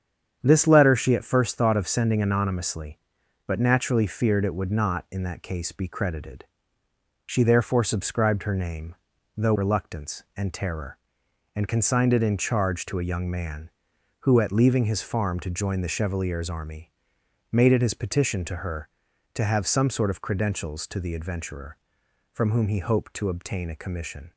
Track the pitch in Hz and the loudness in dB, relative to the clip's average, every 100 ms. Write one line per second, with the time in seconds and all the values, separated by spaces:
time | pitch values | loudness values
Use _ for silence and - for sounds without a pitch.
0 | _ _ _ _ 127 151 160 156 135 123 | _ _ _ _ 4 6 8 8 8 6
1 | - 117 - 127 120 - 117 107 92 - | 2 0 2 0 0 0 2 2 0 0
2 | 113 110 101 101 101 90 85 80 76 - | 2 2 2 2 0 -2 -4 -6 -10 -14
3 | _ _ _ _ - 95 123 127 - 120 | _ _ _ _ -6 0 2 2 2 0
4 | 104 - 113 101 98 82 95 107 104 87 | 0 0 2 2 0 -2 -2 0 0 -2
5 | - 95 92 80 - 90 85 - 92 - | -6 -6 -6 -8 -8 -6 -6 -6 -8 -4
6 | 95 80 71 65 - _ _ _ _ _ | -4 -4 -10 -16 -20 _ _ _ _ _
7 | _ _ - - 117 120 - 123 110 104 | _ _ -6 0 4 4 4 0 0 -2
8 | - - 110 101 104 95 87 80 80 - | -2 0 0 0 -2 -2 -4 -6 -10 -16
9 | _ _ _ - 110 104 98 104 - 78 | _ _ _ -2 0 2 2 -2 -4 -12
10 | 73 - _ - 98 - 95 80 69 - | -10 -14 _ -6 -6 -4 -6 -6 -10 -16
11 | _ _ _ _ _ 107 104 117 110 123 | _ _ _ _ _ -6 -2 0 2 2
12 | 123 120 110 101 - 110 95 90 - 92 | 4 4 2 0 -2 0 0 -2 -4 -4
13 | 90 87 90 90 82 76 80 _ _ _ | -2 -2 -2 -4 -6 -8 -14 _ _ _
14 | _ _ - 123 107 104 127 127 110 107 | _ _ 2 2 4 4 4 4 0 -2
15 | - 117 98 90 92 87 101 95 90 - | -2 -2 0 -2 -4 -4 -2 -2 -4 -2
16 | 104 95 92 85 85 82 78 78 78 _ | -2 0 -2 -2 -4 -6 -8 -12 -16 _
17 | _ _ _ _ _ 117 127 127 120 - | _ _ _ _ _ 4 6 6 2 -2
18 | 104 147 135 98 85 85 95 78 - _ | -2 0 0 -2 -4 -6 -6 -8 -10 _
19 | _ _ _ - 107 107 92 135 135 - | _ _ _ -4 0 0 0 0 0 2
20 | 104 92 - 95 104 98 80 78 - 101 | 0 -2 -4 -2 0 -2 -6 -8 -6 -6
21 | 87 82 85 85 - 71 69 - _ _ | -4 -4 -4 -6 -8 -12 -14 -18 _ _
22 | _ _ _ - 110 117 104 104 - 110 | _ _ _ -2 0 2 2 0 0 0
23 | - - 101 87 - 95 85 80 92 87 | 0 -4 -4 -4 -4 -6 -6 -6 -6 -6
24 | 80 - 76 | -8 -12 -16